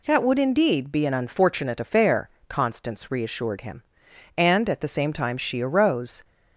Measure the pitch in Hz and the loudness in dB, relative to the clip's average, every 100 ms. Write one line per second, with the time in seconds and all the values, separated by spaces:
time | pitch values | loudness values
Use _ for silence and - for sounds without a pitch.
0 | - 302 247 262 269 262 320 156 135 151 | 2 2 4 2 2 2 2 0 -2 -2
1 | 147 131 123 - 185 - 131 117 117 220 | 0 -2 -4 2 2 2 -4 -4 0 2
2 | 208 113 - _ _ - 123 - 120 104 | 4 2 -2 _ _ -2 -2 -2 -8 -10
3 | - 131 113 - 117 101 101 120 _ _ | -6 -4 -4 -4 -4 -4 -8 -14 _ _
4 | _ - - - 175 190 220 160 151 - | _ -20 -12 0 2 4 0 -2 -2 -2
5 | 147 151 123 127 - 123 127 175 214 123 | -2 -2 -4 -4 -4 -4 0 2 2 0
6 | 123 - - _ _ | -2 -4 -6 _ _